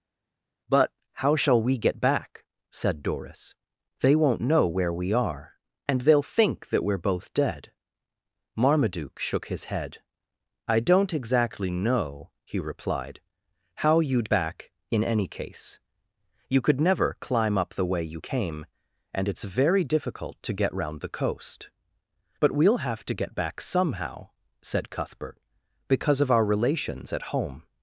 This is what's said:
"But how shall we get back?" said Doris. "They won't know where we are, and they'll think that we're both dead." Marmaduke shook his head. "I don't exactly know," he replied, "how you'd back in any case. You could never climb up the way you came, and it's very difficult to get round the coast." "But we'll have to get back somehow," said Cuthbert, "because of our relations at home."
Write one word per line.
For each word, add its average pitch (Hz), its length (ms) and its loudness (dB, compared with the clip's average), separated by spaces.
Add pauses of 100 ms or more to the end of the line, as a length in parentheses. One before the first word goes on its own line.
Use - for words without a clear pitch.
(680)
"But 135 240 4 (220)
how 147 220 2
shall 127 260 4
we 123 160 0
get 107 220 0
back?" - 440 -2 (260)
said 80 320 -2
Doris. 71 520 -6 (460)
"They 139 160 6
won't 147 240 2
know 131 260 2
where 87 260 0
we 90 200 -2
are, 85 420 -2 (320)
and 131 160 -2
they'll 147 260 4
think 185 420 0
that - 140 0
we're 98 260 0
both 90 240 -4
dead." 98 380 0 (840)
Marmaduke 117 640 2
shook - 280 -4
his - 180 -4
head. 76 340 -6 (720)
"I 113 120 4
don't 180 340 4
exactly 117 560 0
know," 90 600 -2 (140)
he - 160 -4
replied, 73 600 -6 (560)
"how 160 240 4
you'd 131 300 0
back 85 420 -2 (180)
in 107 140 2
any 101 240 0
case. - 520 -10 (680)
You 131 120 2
could 135 200 2
never 143 380 0
climb 110 380 0
up 92 180 -2
the 95 100 0
way 87 180 0
you 80 180 -6
came, 80 460 -6 (480)
and 98 160 -2
it's 92 280 -4
very 170 280 2
difficult 123 580 -4
to 101 180 -4
get 101 120 0
round 78 280 -4
the - 140 -8
coast." - 560 -4 (720)
"But 147 120 4
we'll 180 260 4
have 131 280 -4
to 113 80 -2
get - 200 -4
back 82 260 -4
somehow," 95 680 -2 (320)
said - 280 -2
Cuthbert, - 480 -8 (500)
"because 135 320 2
of 131 100 0
our 113 140 4
relations 104 680 -2
at - 220 -6
home." 78 300 -4 (180)